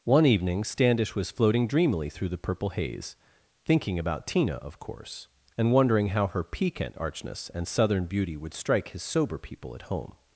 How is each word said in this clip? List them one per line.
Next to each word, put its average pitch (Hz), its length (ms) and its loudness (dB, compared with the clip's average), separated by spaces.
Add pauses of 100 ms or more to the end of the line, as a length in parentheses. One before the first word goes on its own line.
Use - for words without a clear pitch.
One 151 220 6
evening 92 380 4
Standish 117 500 2
was 95 160 -2
floating 117 380 2
dreamily 110 420 2
through 92 200 -4
the 87 100 -4
purple 95 300 -4
haze, 67 460 -6 (500)
thinking 117 340 2
about 80 260 -2
Tina 113 300 0
of 69 240 -12
course, - 480 -14 (320)
and 113 120 4
wondering 117 360 4
how 101 180 0
her 92 180 -2
piquant - 540 -4
archness - 540 -8
and 87 160 -4
Southern 101 400 2
beauty 92 280 -2
would 76 200 -10
strike - 340 0
his - 140 -10
sober 123 340 -2
people - 380 -12
at - 80 -14
home. 60 320 -6 (200)